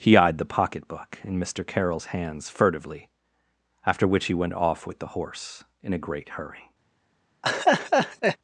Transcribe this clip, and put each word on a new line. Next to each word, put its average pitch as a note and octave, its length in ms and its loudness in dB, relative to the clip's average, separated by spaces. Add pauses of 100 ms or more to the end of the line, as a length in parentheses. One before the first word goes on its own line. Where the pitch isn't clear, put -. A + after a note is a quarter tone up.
He A2 160 10
eyed E2+ 220 6
the - 100 -4
pocketbook - 720 -4
in F#2+ 140 -4
Mister F2+ 260 -4
Carroll's F2 420 -2
hands D#2+ 440 -8
furtively, D#2 600 0 (760)
after F#2+ 220 2
which F#2 180 2
he - 80 -2
went F2 220 -2
off E2+ 320 -2
with F2 100 -12
the - 160 -12
horse - 500 -10 (200)
in G2 100 -4
a E2+ 60 -2
great D2 300 -8
hurry. - 400 -14 (1700)